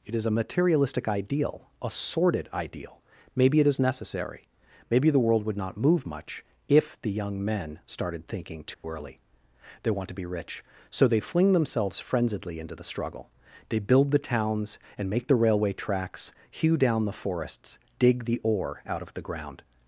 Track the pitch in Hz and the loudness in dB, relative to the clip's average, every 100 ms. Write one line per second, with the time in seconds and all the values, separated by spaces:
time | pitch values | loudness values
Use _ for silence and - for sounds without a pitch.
0 | - 113 110 110 110 - 180 156 135 - | -4 -2 0 0 0 0 2 2 2 0
1 | 110 104 101 143 139 - _ _ 117 - | -2 -4 -2 -2 -2 -6 _ _ -4 0
2 | - - 180 113 - 87 82 73 - - | 0 2 2 0 -4 -6 -6 -10 -14 -18
3 | _ - - - 131 151 147 139 131 - | _ -20 -8 2 4 6 4 4 0 0
4 | 104 92 80 - _ _ _ - _ 120 | -4 -4 -6 -10 _ _ _ -20 _ 4
5 | 151 139 113 113 107 101 95 101 135 170 | 4 4 4 2 0 -4 -6 0 2 2
6 | 87 76 - - _ _ - 143 - - | -2 -10 -10 -16 _ _ 4 4 4 -8
7 | 107 101 101 98 101 107 78 78 - - | -4 -2 -4 -2 -2 -2 -4 -10 -10 -6
8 | 90 82 - 98 82 80 - - 82 80 | -4 -6 -6 -8 -6 -8 -8 -8 -8 -8
9 | 71 - _ _ _ _ - - 113 98 | -10 -14 _ _ _ _ -20 -6 -2 -2
10 | 92 90 87 87 - - _ - - - | -4 -8 -6 -6 -8 -14 _ -20 -4 4
11 | 127 110 - 170 196 185 151 120 98 - | 4 4 2 2 4 4 2 0 0 -4
12 | - 123 120 104 92 82 80 82 - - | -2 0 0 -2 -6 -8 -8 -8 -6 -4
13 | 78 65 - _ - - _ 110 101 127 | -6 -8 -16 _ -20 -20 _ -4 4 4
14 | 143 143 - 120 107 107 104 - - - | 6 2 2 0 0 -2 -2 -6 -10 -6
15 | 95 110 - 123 113 107 104 98 - 95 | -2 -2 2 4 6 4 2 -2 -4 -4
16 | 92 - - - _ - 160 160 127 113 | -4 -4 -6 -6 _ -2 0 4 2 2
17 | 107 - 101 87 78 - - - _ _ | 0 -2 -4 -4 -6 -8 -8 -10 _ _
18 | 123 123 117 117 113 104 76 73 - 90 | 4 4 -2 -2 0 0 -2 -8 -6 -6
19 | - - 80 78 78 67 _ _ | -6 -10 -8 -8 -8 -14 _ _